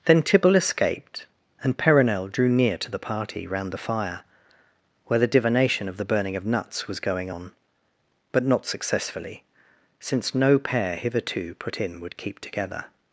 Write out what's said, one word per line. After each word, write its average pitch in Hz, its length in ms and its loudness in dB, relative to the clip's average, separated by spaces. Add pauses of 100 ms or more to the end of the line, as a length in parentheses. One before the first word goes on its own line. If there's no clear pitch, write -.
Then 165 180 8
Tibble 185 320 6
escaped, - 720 -2 (360)
and 127 160 0
Perronel 117 520 4
drew 127 200 2
near 123 280 2
to - 120 -8
the - 80 -6
party 104 480 -6
round 95 240 -4
the 90 80 -6
fire, 101 420 -4 (840)
where 117 120 0
the 120 80 4
divination 117 640 2
of 92 80 -10
the 101 80 -4
burning 98 320 -2
of 92 80 -6
nuts 110 420 -4
was 95 140 -8
going 92 300 -4
on, 90 240 -12 (800)
but 127 120 2
not 127 220 2
successfully, - 760 -6 (560)
since - 340 -4
no 135 240 6
pair 104 380 -2
hitherto 104 600 -4
put - 240 -8
in 87 200 -6
would 87 160 -12
keep - 240 -10
together. 92 460 -8 (260)